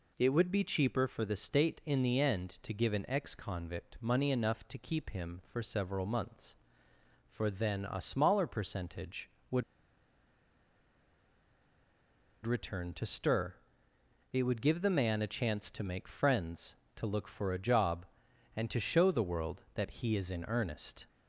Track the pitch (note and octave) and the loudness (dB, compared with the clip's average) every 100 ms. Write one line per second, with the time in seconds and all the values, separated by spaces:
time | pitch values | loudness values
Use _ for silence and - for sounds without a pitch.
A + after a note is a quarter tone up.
0 | _ - B2+ C#3+ F3+ G3+ F#3+ - C3+ C3 | _ 2 4 4 4 2 0 2 2 2
1 | C3 - G2+ G#2 - C#3 D#3+ - - C#3 | 0 -2 -2 -2 0 2 2 0 -2 2
2 | B2+ B2 C#3+ F#2+ F2+ - - G#2 A#2 G#2 | 2 4 2 2 -4 -8 -10 0 2 2
3 | - C#3 - - - F2 E2 E2+ - - | 0 -2 -2 -6 -4 -4 -2 -6 -8 -6
4 | A2+ B2 C#3+ B2+ A2 A2+ - - - D#3+ | 0 2 2 2 2 -2 -6 -12 -4 -4
5 | - F#2 E2+ F2+ - A#2 A2+ G#2+ F#2 G2 | -2 -4 -4 -6 -8 -6 -4 -2 -2 -2
6 | F#2+ A#2 F2+ - - - _ _ _ _ | 0 -2 -4 -10 -16 -16 _ _ _ _
7 | _ _ _ - A2 F#2+ A2 G2+ G2 G2 | _ _ _ -2 -2 0 0 0 -2 -4
8 | - C3 D#3 G#3 D#3+ - F#2+ F#2+ F2 - | -4 2 4 4 0 -2 -4 -4 -6 -6
9 | F2 - - _ _ B2+ A#2+ _ _ _ | -8 -10 -14 _ _ -2 -2 _ _ _
10 | _ _ _ _ _ _ _ _ _ _ | _ _ _ _ _ _ _ _ _ _
11 | _ _ _ _ _ _ _ _ _ _ | _ _ _ _ _ _ _ _ _ _
12 | _ _ _ _ A2+ A#2+ - F#2+ F2 - | _ _ _ _ -2 -2 -2 -4 -4 -4
13 | A2+ - D#3 A2+ F2 - _ _ _ _ | -4 -2 2 2 0 -8 _ _ _ _
14 | _ _ _ C3 B2 A#2 C3+ E3 G3 E3+ | _ _ _ 0 0 2 2 4 2 4
15 | A#2 G#2+ G#2+ - A#2 G#2 - - G2 F#2 | 4 2 0 0 0 0 -4 -6 -4 -4
16 | - - C#3+ A#2+ E2 E2+ - - _ - | -8 0 2 4 0 -6 -8 -12 _ -6
17 | A2 G#2 - - G2 F#2 G#2 A#2+ F2+ E2+ | -2 -2 -4 -4 -2 0 2 4 4 0
18 | - _ _ _ _ - A2+ A#2+ - E3 | -8 _ _ _ _ -6 -2 -2 2 4
19 | F#3+ C#3+ F2+ E2+ D#2+ E2 - - G2 - | 4 2 0 0 -2 -6 -10 -6 -6 -4
20 | A#2 G#2 F2+ F2 - A#2 F#2 D2+ - - | 0 0 0 -4 -2 -2 -2 -6 -10 -12
21 | - _ | -20 _